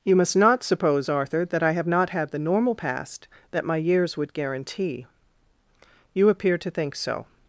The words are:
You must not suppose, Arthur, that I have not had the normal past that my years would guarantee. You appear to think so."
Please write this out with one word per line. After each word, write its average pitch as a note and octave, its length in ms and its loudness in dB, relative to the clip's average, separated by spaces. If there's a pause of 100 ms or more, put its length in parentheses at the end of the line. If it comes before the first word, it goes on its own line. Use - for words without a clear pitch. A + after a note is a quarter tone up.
You F#3 120 4
must F3+ 200 2
not A3 280 6
suppose, C#3+ 460 0
Arthur, D3 360 -2
that E3+ 160 -2
I D#3+ 120 2
have E3 140 -2
not F3 220 2
had D#3+ 220 -4
the D3 80 -6
normal G#3 360 0
past - 540 -8 (240)
that E3 140 -4
my D#3+ 120 -2
years F3 380 0
would D3 180 -6
guarantee. C3+ 720 -6 (1080)
You G3 160 6
appear F#3 280 2
to E3+ 120 -6
think D3+ 260 -4
so." - 300 -6 (240)